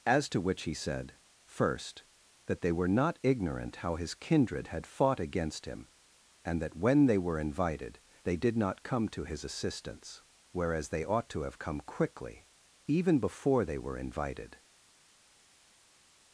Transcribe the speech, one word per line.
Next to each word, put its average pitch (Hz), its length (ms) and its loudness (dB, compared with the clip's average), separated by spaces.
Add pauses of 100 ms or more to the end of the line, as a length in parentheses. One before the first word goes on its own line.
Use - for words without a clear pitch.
As 135 240 4
to 110 120 0
which 90 220 0
he 82 100 -2
said, 65 400 -4 (320)
first, - 580 -2 (440)
that 92 140 -2
they 87 100 2
were 87 160 2
not 131 340 2
ignorant 82 560 0
how 85 180 -2
his 80 200 -6
kindred 127 520 2
had 80 200 -6
fought 135 320 0
against 80 480 -4
him, 57 200 -12 (560)
and 85 160 -2
that 78 160 -4
when 127 300 6
they 110 140 6
were 85 180 0
invited, 76 640 -2 (240)
they 90 120 0
did 113 220 0
not 101 260 0
come 117 260 0
to 85 160 -6
his 76 180 -8
assistance, - 800 -8 (280)
whereas 82 380 -2
they 80 160 -2
ought 110 240 -2
to 82 140 -4
have 67 160 -6
come 76 220 -4
quickly, - 680 -6 (400)
even 165 320 4
before 117 440 2
they 78 140 -2
were 64 200 -6
invited. 64 600 -6 (1800)